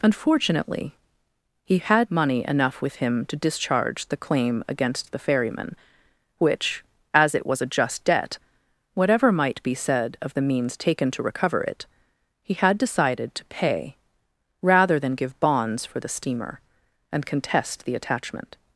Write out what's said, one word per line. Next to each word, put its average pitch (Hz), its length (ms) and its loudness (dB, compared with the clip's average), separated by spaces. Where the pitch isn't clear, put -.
Unfortunately 214 920 0
he 185 140 2
had 220 320 2
money 143 400 0
enough 139 340 0
with - 140 -6
him 120 300 -2
to - 100 -6
discharge - 720 -2
the 143 80 -4
claim 120 500 -2
against - 460 -4
the 139 80 -8
ferryman, - 560 -2
which, - 440 0
as 151 180 4
it - 140 -2
was 131 160 -2
a - 40 -2
just - 360 -2
debt, - 360 0
whatever 214 360 4
might 151 320 0
be 127 120 -2
said 127 460 -2
of - 140 -8
the 139 60 0
means 127 360 -2
taken 147 360 0
to - 100 -8
recover 160 380 -2
it, - 260 -8
he - 120 -6
had 196 220 4
decided 135 600 0
to - 80 -12
pay, 117 540 -4
rather 185 360 6
than 135 160 0
give 131 240 -4
bonds 120 480 2
for - 140 -6
the 117 80 -10
steamer, - 520 -6
and 151 140 -2
contest - 580 -2
the 123 100 -4
attachment. - 600 -6